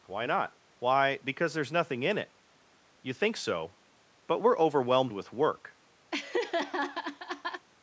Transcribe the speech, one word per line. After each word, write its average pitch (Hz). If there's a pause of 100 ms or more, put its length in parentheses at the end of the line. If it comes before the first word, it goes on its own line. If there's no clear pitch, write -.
"Why 101
not?" 151 (220)
"Why, 135
because 139
there's 147
nothing 156
in 185
it." 104 (680)
"You 131
think 214
so, 85 (500)
but 165
we're 233
overwhelmed 131
with 95
work." 123 (2000)